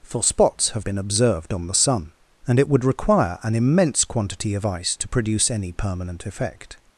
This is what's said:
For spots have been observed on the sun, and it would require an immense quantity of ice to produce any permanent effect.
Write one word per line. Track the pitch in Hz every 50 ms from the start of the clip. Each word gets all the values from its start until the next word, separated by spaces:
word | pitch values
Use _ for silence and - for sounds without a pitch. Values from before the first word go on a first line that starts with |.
For | - - - 120 -
spots | - - - 202 - - - - -
have | - 110
been | - 101 101
observed | 98 95 104 104 104 123 120 101 82 80 - 85
on | 87 87
the | 85 80
sun, | - - 143 131 104 78 80 _ _ _ _ _ _ -
and | - 123 127
it | 143 147
would | 143 127 120
require | 131 - - - - 214 190 120 85 87 - -
an | 113 110
immense | 113 120 131 156 190 185 147 113 - -
quantity | - - 123 104 90 - - - 107 101
of | 101 98
ice | 107 92 85 - - -
to | - -
produce | - - 131 110 107 110 104 - -
any | 120 107 98 87
permanent | 87 - 110 101 92 90 90 90 87 87 -
effect. | 104 - - 131 92 - - - - - - _ _ _